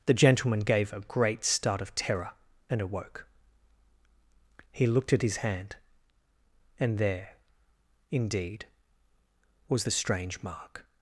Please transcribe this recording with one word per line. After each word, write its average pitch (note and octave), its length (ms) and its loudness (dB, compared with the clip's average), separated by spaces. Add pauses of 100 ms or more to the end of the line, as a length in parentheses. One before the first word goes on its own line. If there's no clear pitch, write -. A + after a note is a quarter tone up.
The C#3 80 6
gentleman B2+ 480 6
gave G#2 300 2
a G2+ 100 -10
great A2+ 420 -2
start - 380 0
of F#2+ 140 -10
terror F2+ 360 -2 (380)
and A2+ 120 -2
awoke. F#2+ 460 -8 (1400)
He B2+ 160 0
looked A#2+ 260 2
at A#2+ 80 2
his G#2+ 160 -2
hand G2 380 -6 (1040)
and A2+ 180 0
there, F#2+ 400 -2 (720)
indeed, G#2+ 540 -4 (1040)
was B2 160 0
the - 100 -2
strange F#2 520 -4
mark. - 440 -14 (140)